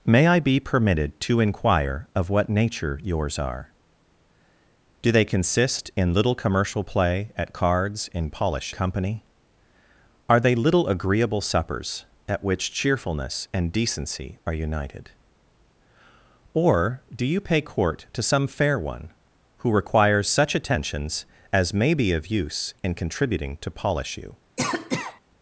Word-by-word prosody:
May 120 +7 +8
I 175 +1 +7
be 135 -4 +3
permitted 95 - +1
to 120 -1 +2
inquire 75 -9 +1
of 95 -2 -1
what 105 +1 +2
nature 105 -10 0
yours 80 -5 -3
are? 65 -3 -6 1.3
Do 120 - +5
they 115 -2 +7
consist 120 +7 +1
in 90 -4 +1
little 110 +6 +3
commercial 100 -2 0
play 95 +3 0
at - - -5
cards 95 +4 0
in 85 -4 -4
polish - - -3
company? 95 +3 -3 1.0
are 120 0 +7
they 125 0 +5
little 165 +8 +3
agreeable 100 +3 +1
suppers, - - -3 0.2
at - - -3
which 95 -1 -1
cheerfulness 90 - -2
and 85 -3 -1
decency 110 -9 -3
are 85 - -2
united? 75 -3 -7 1.4
or, 150 -6 +3
do 125 +1 -2
you 170 +7 +1
pay 165 -6 +1
court 145 - -2
to - - -3
some 140 -1 +3
fair 140 +1 +1
one, 65 - -9 0.5
who 120 - 0
requires 105 -1 +4
such - - +4
attentions 75 +1 -2 0.3
as 95 -1 +2
may 135 +11 +4
be 120 - +1
of 80 0 -2
use 110 -4 -3
in 90 - -1
contributing 85 - -3
to - - -9
polish - - -3
you? - - -15
100 Hz, 135 wpm, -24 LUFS, 85-120 Hz, 1.4 s, May